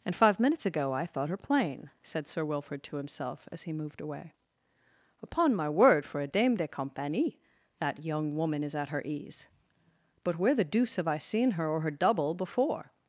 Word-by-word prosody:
"And 180 - -2
five 215 -1 +6
minutes 280 +3 +3
ago 150 -8 0
I 145 +6 -1
thought 140 -4 -4
her 185 - -2
plain!" 220 - 0
said 155 -3 -6
Sir 160 - -2
Wilfrid 145 -1 -5
to - - -10
himself 145 0 -7
as 170 - -8
he 165 - -6
moved 155 -1 -7
away. 150 +2 -9 0.9
"Upon 330 -7 +2
my 155 -6 -1
word, 150 - +7
for 145 - -5
a 140 - -3
dame 225 - +3
de 165 -6 -1
compagnie 145 - -3 0.4
that 145 -1 -3
young 155 -1 -2
woman 155 -2 0
is 145 +1 -6
at 145 -1 -3
her 145 -2 -2
ease! 145 +1 -8 0.8
But 175 -2 -1
where 235 +11 +4
the 215 - +4
deuce 225 +9 +1
have 180 -3 -2
I 150 -1 +1
seen 235 +10 +2
her, 165 -4 -2
or 155 +1 0
her 155 -1 -1
double, 155 0 +2
before?" 190 - -1
155 Hz, 200 wpm, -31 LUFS, 145-200 Hz, 0.9 s, word